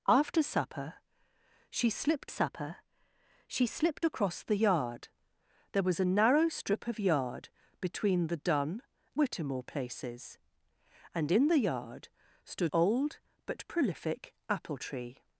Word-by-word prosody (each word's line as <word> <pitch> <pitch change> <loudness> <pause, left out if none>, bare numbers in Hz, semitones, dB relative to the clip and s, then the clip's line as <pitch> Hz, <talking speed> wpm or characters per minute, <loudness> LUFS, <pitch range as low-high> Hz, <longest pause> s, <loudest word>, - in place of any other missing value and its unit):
After 300 +4 +6
supper 295 - -2 0.7
she 235 - +2
slipped 295 +7 -1
supper - - -3 0.7
she 250 - +2
slipped 330 +6 0
across 200 - 0
the 210 - +1
yard; 165 - +2 0.6
there 195 - +3
was 180 0 +1
a - - +4
narrow 230 - +6
strip 215 -8 -2
of 235 -2 -3
yard 150 -11 0 0.3
between 180 -2 +1
the 170 - -1
Dunn 155 +6 0 0.4
Whittemore 155 - 0
places, 125 -2 -7 0.8
and 155 -2 -1
in 240 +11 +6
the 335 -2 +6
yard 255 - -2 0.4
stood 170 -4 -2
old 225 - +3 0.3
but - - -6
prolific 185 - -2
apple 170 -8 -2
tree. 125 0 -7
190 Hz, 125 wpm, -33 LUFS, 155-250 Hz, 0.8 s, After